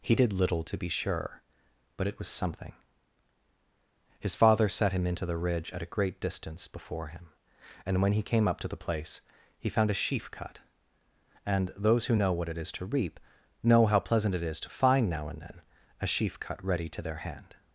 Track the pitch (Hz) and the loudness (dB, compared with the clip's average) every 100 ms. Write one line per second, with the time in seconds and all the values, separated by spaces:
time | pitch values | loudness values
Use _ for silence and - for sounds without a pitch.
0 | - 113 120 95 92 85 80 92 85 - | 2 4 4 4 2 2 -2 -6 -4 -4
1 | - 85 80 - _ _ _ _ _ - | -2 -2 -4 -10 _ _ _ _ _ -2
2 | 95 - 101 - 90 - - - _ _ | -2 -2 -2 0 -2 -4 -12 -14 _ _
3 | _ _ _ _ _ _ _ _ _ _ | _ _ _ _ _ _ _ _ _ _
4 | _ _ 101 - 113 110 104 - 101 92 | _ _ -4 4 6 6 2 2 2 2
5 | 90 90 87 85 87 85 80 - 82 - | 0 -2 -2 -2 0 -2 -4 -8 -6 -2
6 | 98 - 87 - 82 80 - - - 82 | -2 -2 -4 -4 -8 -8 -8 -8 -8 -8
7 | 78 82 87 _ _ _ - - - 92 | -8 -10 -16 _ _ _ -20 -10 -2 2
8 | 98 101 - 113 104 85 92 - - 80 | 4 2 2 2 2 0 -6 -6 -4 -4
9 | - - _ _ _ _ 110 - 107 101 | -4 -10 _ _ _ _ -2 2 2 2
10 | - 131 - - - - _ _ _ _ | -2 -4 -6 -12 -12 -14 _ _ _ _
11 | _ _ _ _ - 98 95 - 104 117 | _ _ _ _ -2 0 0 0 2 2
12 | - 110 95 87 85 82 80 - 95 139 | 2 2 2 0 -2 -4 -6 -8 -4 -2
13 | 90 - - _ _ _ 117 117 110 104 | -2 -6 -20 _ _ _ 6 6 8 4
14 | - 113 104 92 82 78 - - 127 135 | 4 2 2 0 -2 -4 -8 0 4 4
15 | 104 78 76 76 - 85 _ _ _ _ | 2 -2 -6 -10 -12 -18 _ _ _ _
16 | 95 - 104 - - 85 95 87 82 - | -4 -2 -2 -4 -10 -6 -2 -2 -2 -6
17 | 82 80 85 - - - _ | -6 -6 -8 -10 -16 -20 _